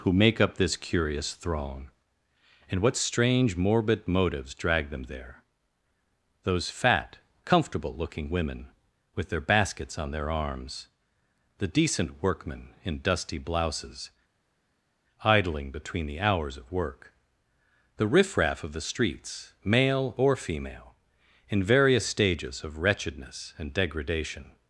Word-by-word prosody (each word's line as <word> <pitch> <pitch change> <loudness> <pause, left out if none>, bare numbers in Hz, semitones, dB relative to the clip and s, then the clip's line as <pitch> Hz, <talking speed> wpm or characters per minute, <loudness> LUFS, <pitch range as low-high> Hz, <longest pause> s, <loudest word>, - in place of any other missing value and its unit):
Who 95 - +2
make 110 +4 +6
up - - +3
this - - +2
curious 75 -4 -2
throng, 70 -5 -7 0.8
and - - -1
what - - +3
strange 125 -3 +3
morbid 110 +5 +2
motives 85 -7 0
drag 80 -4 0
them 70 -3 -9
there? 65 0 -14 1.0
Those 90 -3 -1
fat, - - +2 0.3
comfortable - - +1
looking 75 -2 -7
women, 70 -7 -4 0.4
with - - -6
their - - -4
baskets - - +2
on 70 - -5
their 75 +1 -4
arms; 70 -4 -6 0.7
the - - -2
decent 90 - 0
workmen 60 +2 -4
in 70 -3 -6
dusty - - -1
blouses, 80 +2 -4 1.1
idling 90 -11 +3
between 80 +3 -7
the 75 +1 -9
hours 80 -10 +1
of 75 - -19
work; 90 -1 -5 0.9
the 110 - +2
riffraff 190 - +3
of 80 -3 -9
the 80 - -6
streets, - - -3
male 130 +4 +3
or 135 +2 +5
female, 70 - -9 0.6
in 100 -2 +1
various 125 0 +6
stages 95 -8 0
of 80 0 -11
wretchedness 100 +3 -2
and 70 -3 -10
degradation? 80 -2 -3
85 Hz, 125 wpm, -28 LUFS, 70-105 Hz, 1.1 s, make